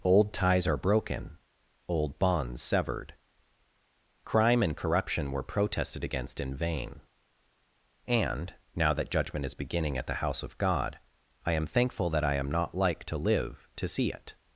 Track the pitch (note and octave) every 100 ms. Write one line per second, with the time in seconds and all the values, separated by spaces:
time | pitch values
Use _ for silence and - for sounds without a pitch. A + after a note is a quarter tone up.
0 | F#2 F#2+ G#2 - F#2 F#2 F2 C#2+ F#2+ G#2+
1 | - A#1 A1 D2+ _ _ _ _ - E2
2 | D2+ - F#2 F2 B1 B1 - F#2+ E2+ A1
3 | - - _ _ _ _ _ _ _ _
4 | _ _ - A2 A2+ A#2+ F#2 D2 E2 F2
5 | - - C#2 C2+ - - G2+ - C#2 -
6 | D#2+ C#2 B1 - C2+ C2+ E2 D#2 A1 -
7 | _ _ _ _ _ _ _ _ _ _
8 | - A#2+ D2 A#1 E2+ - _ - D#2 D2+
9 | D2+ D#2+ D2 D2 C#2 - C#2 E2+ D#2 C2
10 | - - D2+ C#2 - - F#2+ F2+ A1 -
11 | _ _ _ _ - D#2+ D#2 B2 B2 -
12 | F2 D#2+ D2 C#2+ C#2 E2 E2+ F2+ F#2+ D#2+
13 | - D#2 F2 G2 A#1 - _ - F2 -
14 | A#2 - - - _